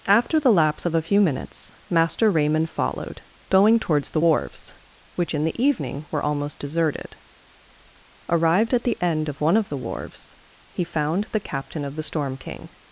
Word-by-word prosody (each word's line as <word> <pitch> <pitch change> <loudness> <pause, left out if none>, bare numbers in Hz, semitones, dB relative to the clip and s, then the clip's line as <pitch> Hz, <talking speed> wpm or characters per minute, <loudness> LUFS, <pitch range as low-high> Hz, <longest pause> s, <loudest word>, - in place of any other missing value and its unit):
After 235 +10 +4
the 270 -5 +4
lapse 155 -6 +3
of 170 -1 0
a 165 - +3
few 200 +6 +3
minutes, 155 -10 -2 0.2
Master 165 +6 +3
Raymond 155 -1 +1
followed, - - -4 0.3
going 210 +4 +6
towards 150 -9 0
the 155 - 0
wharves, 160 0 +1 0.4
which 175 -3 -1
in 150 0 0
the 160 +8 -2
evening 245 - 0
were 150 - -1
almost 145 0 -2
deserted. 155 +1 -2 1.1
Arrived 170 +8 +3
at 240 - +2
the 240 - -1
end 160 -3 0
of 150 -1 -6
one 165 +7 +4
of 220 -3 0
the 145 - -3
wharves, 125 -3 -6 0.3
he 180 - -2
found 165 +4 -1
the 215 - +1
Captain 145 -3 -5
of 140 0 -6
the 155 - -4
Storm 140 -4 -2
King. 130 - -10
165 Hz, 175 wpm, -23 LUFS, 150-200 Hz, 1.1 s, going